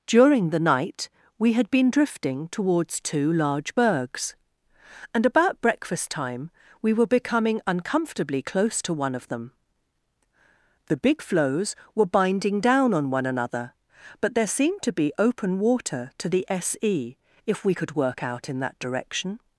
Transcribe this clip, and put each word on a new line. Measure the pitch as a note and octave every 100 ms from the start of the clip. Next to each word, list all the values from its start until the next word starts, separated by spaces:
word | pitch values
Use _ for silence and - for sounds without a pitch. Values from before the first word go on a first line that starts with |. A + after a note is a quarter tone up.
| -
During | A3+ C4+ C#4 E3+
the | D#3+
night | D#3+ C3 C3+ - - _ _ _
we | A3+
had | A3+ A3+
been | C4 B3+
drifting | C#4+ D4 - C#3 C3 E3
towards | - F#3 F3 E3 -
two | - D3+ C#3+
large | E3+ D3 C#3+ D3+
bergs, | - A#3+ D#3 B2 - - - _ _ _ _ - - -
and | A#3
about | A#3 D#4+ F4+ -
breakfast | A#3 - - E3 -
time | D3+ B2+ B2 D#3+ _ _ _
we | A3
were | A3 A#3
becoming | B3 - A#3 A3+ A3 -
uncomfortably | F3+ - D4+ E4 - D3+ C#3
close | - F#3+ G#3+ -
to | -
one | D#3+ C3+
of | B2+ -
them | A#2+ A#2+ _ _ _ _ _ _ _ _ _ _ _ _ _ _
the | D3
big | B3+ D4+
floes | - F3+ C#3 C#3+ G#3 - - -
were | G3+
binding | G3+ F#3 G3 G3+ G3+
down | A#3+ C4 C4
on | F3 C#3
one | C3 C3
another, | B2+ A#2+ A#2+ A#2+ _ _ _ - -
but | - A#3+
there | G#3+
seemed | - D4 G4+
to | -
be | F3 D3 -
open | A3 - F#3+ F#3+
water | G#3+ B3+ - C3 B2 -
to | F3
the | F#3 -
S | F#3+ - -
E, | A3 F3 A#2 - _ _
if | - G3+
we | G3
could | F3 D#3
work | D3+ C3 -
out | C3 B2 -
in | C3
that | C3 -
direction. | B2+ B2+ - - F3+ G#3+ _